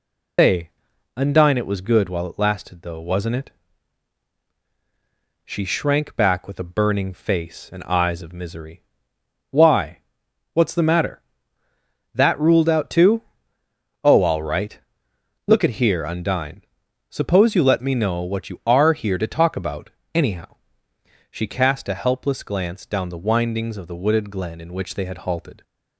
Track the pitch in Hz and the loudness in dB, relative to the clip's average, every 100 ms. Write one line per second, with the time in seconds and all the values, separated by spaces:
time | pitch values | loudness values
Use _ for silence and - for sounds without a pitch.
0 | _ _ _ - 143 110 82 _ _ _ | _ _ _ 2 4 2 -4 _ _ _
1 | _ - 139 143 151 127 82 98 98 113 | _ -4 2 4 4 2 -2 -4 2 2
2 | 90 90 90 - 104 104 - 87 85 82 | 2 -2 -4 -2 -2 -2 -8 -14 -10 -10
3 | 85 95 107 123 - _ _ _ _ _ | -2 -2 0 -4 -6 _ _ _ _ _
4 | _ _ _ _ _ _ _ _ _ _ | _ _ _ _ _ _ _ _ _ _
5 | _ _ _ _ - - 95 - 143 143 | _ _ _ _ -12 -8 -6 -4 -2 -2
6 | 151 - 101 92 - 98 87 107 107 101 | -2 0 0 0 -6 -10 -6 0 0 0
7 | 95 90 - 92 82 - - 92 - 90 | -4 -8 -2 -2 -4 -14 -16 -16 -2 0
8 | 87 87 85 87 87 82 80 82 _ _ | 0 -2 -10 -10 -10 -10 -14 -18 _ _
9 | _ _ _ _ _ 139 160 117 80 - | _ _ _ _ _ 4 4 4 -2 -10
10 | _ _ _ _ _ 160 160 - 156 165 | _ _ _ _ _ 0 2 2 2 2
11 | 123 - _ _ _ _ _ _ _ _ | 0 -8 _ _ _ _ _ _ _ _
12 | _ 113 143 - 156 165 160 160 - - | _ 0 0 2 4 4 4 0 0 4
13 | 180 226 _ _ _ _ _ _ _ _ | 4 4 _ _ _ _ _ _ _ _
14 | 147 123 87 80 78 82 104 - _ _ | 4 4 4 0 -2 -4 -4 -12 _ _
15 | _ _ _ _ - 214 151 113 120 87 | _ _ _ _ 0 2 2 0 0 0
16 | 76 87 87 92 76 90 _ _ _ _ | -4 -4 -2 -4 -4 -12 _ _ _ _
17 | _ - 135 185 220 196 131 123 127 127 | _ -6 2 4 6 4 2 2 0 0
18 | 104 87 87 98 - 92 - 127 156 156 | 0 -2 -4 -6 -6 -6 2 4 4 2
19 | 107 92 113 - 165 - 85 73 - _ | -2 -2 -2 0 0 0 -6 -8 -12 _
20 | _ 170 135 87 - _ _ _ _ _ | _ -2 -2 -4 -12 _ _ _ _ _
21 | _ _ _ - 107 - 131 135 - 95 | _ _ _ -6 -6 0 0 0 -6 -4
22 | 127 131 - 131 - 98 90 90 - 101 | -2 -2 -4 -6 -4 -4 -4 -8 -6 -4
23 | 90 85 95 113 117 113 113 104 87 85 | -4 -6 0 0 0 -4 -6 -8 -10 -4
24 | 98 110 101 95 87 82 85 90 92 - | 0 0 -2 -6 -6 -8 -10 -8 -6 -6
25 | 90 92 - 87 - - _ _ _ | -6 -6 -6 -6 -8 -20 _ _ _